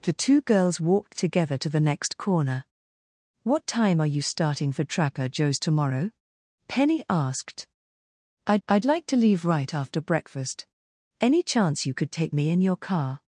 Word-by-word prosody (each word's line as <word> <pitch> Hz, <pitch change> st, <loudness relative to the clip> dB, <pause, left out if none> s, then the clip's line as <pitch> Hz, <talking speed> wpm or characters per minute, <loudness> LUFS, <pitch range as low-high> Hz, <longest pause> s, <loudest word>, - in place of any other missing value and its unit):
The 175 Hz, -, 0 dB
two 270 Hz, -, +4 dB
girls 185 Hz, -, +2 dB
walked 185 Hz, +5 st, 0 dB
together 165 Hz, -6 st, 0 dB
to 160 Hz, -, -3 dB
the 155 Hz, 0 st, 0 dB
next 150 Hz, +1 st, 0 dB
corner. 140 Hz, -9 st, -1 dB, 0.8 s
"What 295 Hz, +7 st, 0 dB
time 200 Hz, -8 st, +2 dB
are 150 Hz, -1 st, 0 dB
you 145 Hz, 0 st, -2 dB
starting 150 Hz, -2 st, -1 dB
for 145 Hz, +4 st, -2 dB
Trapper 140 Hz, -4 st, -2 dB
Joe's 145 Hz, 0 st, 0 dB
tomorrow?" 150 Hz, 0 st, 0 dB, 0.6 s
Penny 285 Hz, +2 st, +1 dB
asked. 135 Hz, -8 st, -3 dB, 0.8 s
"I'd 205 Hz, -1 st, +3 dB
I'd 205 Hz, +2 st, +4 dB
like 305 Hz, +5 st, +1 dB
to 270 Hz, -, +1 dB
leave 210 Hz, -7 st, +4 dB
right 160 Hz, -4 st, 0 dB
after 145 Hz, +2 st, -3 dB
breakfast. 145 Hz, -4 st, -4 dB, 0.5 s
Any 280 Hz, +10 st, +4 dB
chance 210 Hz, -, +1 dB
you 135 Hz, -, -3 dB
could 150 Hz, +1 st, -4 dB
take 160 Hz, -2 st, -3 dB
me 145 Hz, +1 st, +1 dB
in 175 Hz, +2 st, +2 dB
your 185 Hz, -1 st, +3 dB
car?" 145 Hz, -8 st, -4 dB
165 Hz, 165 wpm, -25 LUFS, 145-200 Hz, 0.8 s, two